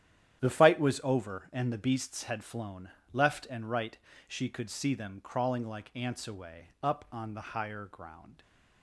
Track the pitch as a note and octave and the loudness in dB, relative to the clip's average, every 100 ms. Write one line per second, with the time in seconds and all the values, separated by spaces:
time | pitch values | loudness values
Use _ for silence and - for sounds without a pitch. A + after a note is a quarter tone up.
0 | _ _ _ _ B2+ - D#3+ E3 C#3+ B2 | _ _ _ _ 0 10 10 10 2 2
1 | C3+ C3 G#2+ F#2+ - B2+ B2 A2 B2+ C3 | 2 0 0 -10 -6 -2 -2 0 0 0
2 | - - - A2+ - A#2 G#2+ F#2 F#2 - | -2 -8 -6 -6 -6 -8 -8 -10 -14 -18
3 | _ B2+ C#3+ - - B2 A2 A#2+ A2 - | _ 4 4 4 -8 -8 -2 -2 -2 -8
4 | - - - - B2 - A2 - C#3+ A2+ | -20 -20 -12 -4 -4 -4 -8 -2 -2 -2
5 | G#2 F#2+ - B2+ B2 B2 A2+ G#2+ - A#2+ | -4 -10 -6 0 0 0 -4 -8 -10 -6
6 | B2 A#2 - G2 E2+ E2 E2+ _ C#3+ D3 | -4 -4 -8 -10 -12 -16 -20 _ -2 -2
7 | - A#2 A2 G#2+ - A2+ G#2+ G#2+ G2 - | -6 -8 -8 -8 -8 -6 -6 -8 -12 -14
8 | E2+ E2 - C3 - _ _ _ | -16 -16 -20 -20 -20 _ _ _